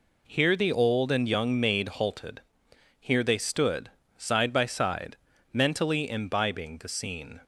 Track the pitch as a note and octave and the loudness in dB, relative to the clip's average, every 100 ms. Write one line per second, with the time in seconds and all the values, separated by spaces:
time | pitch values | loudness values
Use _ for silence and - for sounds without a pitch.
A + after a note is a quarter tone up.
0 | _ _ _ - D#3 F#3 G3+ A#2+ A#2+ B2 | _ _ _ 0 2 2 0 4 4 4
1 | C3 C3 A#2 G#2+ A#2 B2 A#2 G2+ G2 - | 2 0 2 0 0 2 2 2 -2 -2
2 | G#2+ - - - _ _ _ - _ _ | -4 -2 -14 -14 _ _ _ -20 _ _
3 | - B2 A#2+ G#2+ - - C3+ D2 - _ | 0 2 4 2 0 0 0 0 -8 _
4 | _ _ - A2 A#2+ B2+ A#2+ - G2 - | _ _ 0 2 4 2 0 0 0 0
5 | - - _ _ _ A#2 C#3 D#3 D#3 D#3 | -8 -14 _ _ _ 0 2 2 0 0
6 | D3 A2+ G2+ G#2 G#2+ F#2 D#2+ E2 - - | -2 -4 -2 0 0 -2 -10 -10 -10 -8
7 | G#2 E2+ D2 - | -8 -8 -12 -16